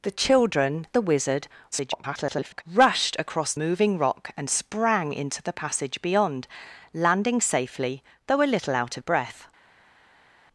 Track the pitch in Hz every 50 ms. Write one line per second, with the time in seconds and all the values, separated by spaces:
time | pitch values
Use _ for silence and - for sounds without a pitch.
0 | - 202 - - - - 269 262 240 208 - 151 135 139 147 160 160 - - 247
1 | 214 175 151 139 - 139 135 143 - - - - - _ - - 139 127 - -
2 | - 143 143 - - 139 - 147 135 - - - - 165 175 214 262 240 - -
3 | - - - - 156 - - 165 151 - - 151 151 165 180 175 214 208 196 165
4 | 147 127 - - - - - - 143 135 - - - _ - 214 226 226 220 196
5 | 165 147 139 - 143 139 - - - 175 - - 156 143 - - 143 131 - -
6 | - 175 185 208 208 170 139 131 127 _ - - - - - - - _ - 160
7 | 165 170 180 196 208 240 240 240 - - - 131 127 127 - - 135 127 131 139
8 | _ - - _ _ - 269 277 294 277 240 180 - - 131 123 120 120 - 131
9 | - - 175 147 123 - - - - - _ _ _ _ _ _ _ _ _ _
10 | _ _ _ _ _ _ _ _ _ _